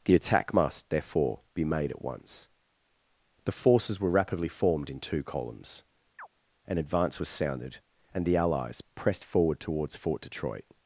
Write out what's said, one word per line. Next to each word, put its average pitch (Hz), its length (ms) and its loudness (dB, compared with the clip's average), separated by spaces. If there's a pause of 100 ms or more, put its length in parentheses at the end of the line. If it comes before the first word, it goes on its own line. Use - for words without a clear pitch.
The 92 100 8
attack - 400 2
must, - 380 2
therefore, 73 500 0 (120)
be 82 120 0
made 78 260 -2
at - 100 -12
once. - 460 -8 (960)
The - 80 -2
forces 117 480 4
were 92 120 0
rapidly 87 360 0
formed 78 420 0
in 67 120 -8
two 76 220 -4
columns, 58 600 -10 (840)
an 92 120 -2
advance 82 420 0
was 85 100 -4
sounded, 65 520 -4 (340)
and 90 100 -2
the 87 120 4
allies 73 460 0
pressed - 420 -2
forward 82 340 2
towards 78 380 -4
Fort - 260 -4
Detroit. - 440 -8 (200)